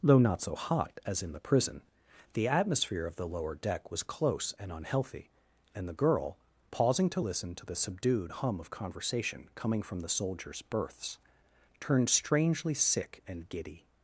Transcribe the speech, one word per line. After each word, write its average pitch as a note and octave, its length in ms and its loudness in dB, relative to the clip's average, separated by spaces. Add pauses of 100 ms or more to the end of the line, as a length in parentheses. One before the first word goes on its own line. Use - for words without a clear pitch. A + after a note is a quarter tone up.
Though C#3 160 10
not A2 220 4
so D#2+ 140 -4
hot - 500 -2
as G2 160 -2
in E2+ 100 -6
the D2 80 -10
prison, D#2 440 2 (500)
the A2 140 0
atmosphere C#3 580 2
of E2 120 -6
the F2+ 100 -4
lower E2 280 -4
deck F2 360 -4
was - 120 -4
close - 540 0
and G2 140 -8
unhealthy, E2+ 580 -4 (460)
and F#2+ 120 -4
the E2+ 60 -6
girl, F2+ 440 0 (340)
pausing C3 400 2
to F#3+ 100 -2
listen F2+ 360 -4
to - 100 -14
the F2 100 -8
subdued G2 580 0
hum A2 280 -2
of - 120 -12
conversation - 840 -6
coming A2 280 -2
from F#2 180 -6
the E2 80 -8
soldiers' F#2 540 -6
berths, - 560 -6 (640)
turned B2+ 280 4
strangely D#3 680 2
sick - 540 0
and E2+ 200 -10
giddy. D#2+ 380 -8 (160)